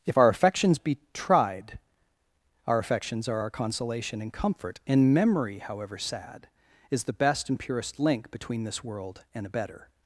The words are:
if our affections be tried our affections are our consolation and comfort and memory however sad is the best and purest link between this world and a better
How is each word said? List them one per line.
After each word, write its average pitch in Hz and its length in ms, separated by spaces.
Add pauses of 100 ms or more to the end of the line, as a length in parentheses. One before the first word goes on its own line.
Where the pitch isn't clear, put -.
if - 120
our 123 120
affections 180 500
be 147 200 (160)
tried 110 640 (880)
our 117 120
affections 113 500
are 110 120
our 107 120
consolation 117 720
and 110 100
comfort - 540
and 135 280
memory 151 440
however 104 400
sad - 500 (420)
is 131 140
the 123 80
best 139 360
and 135 100
purest - 400
link 143 320
between 113 340
this 107 200
world 98 380 (100)
and 104 140
a - 20
better 95 400 (180)